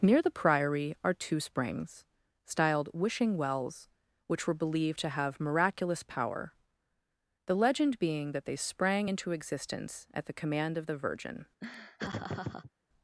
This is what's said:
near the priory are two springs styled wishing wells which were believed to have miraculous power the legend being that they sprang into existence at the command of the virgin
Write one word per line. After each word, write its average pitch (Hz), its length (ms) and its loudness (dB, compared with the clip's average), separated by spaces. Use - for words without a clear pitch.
near 240 200 8
the 349 80 2
priory 147 720 2
are 180 100 2
two - 260 -2
springs 135 680 -4
styled 156 480 2
wishing 208 460 0
wells 135 500 -2
which - 220 -2
were 165 80 2
believed 160 460 0
to 160 80 -2
have 143 300 -2
miraculous 165 640 2
power - 540 -4
the - 80 2
legend 254 460 4
being 151 320 0
that 139 140 -6
they 139 100 -2
sprang 196 540 0
into 185 260 -2
existence - 800 -6
at - 140 -6
the - 60 -10
command 156 440 -2
of 156 100 -4
the 156 80 -4
virgin 135 520 -6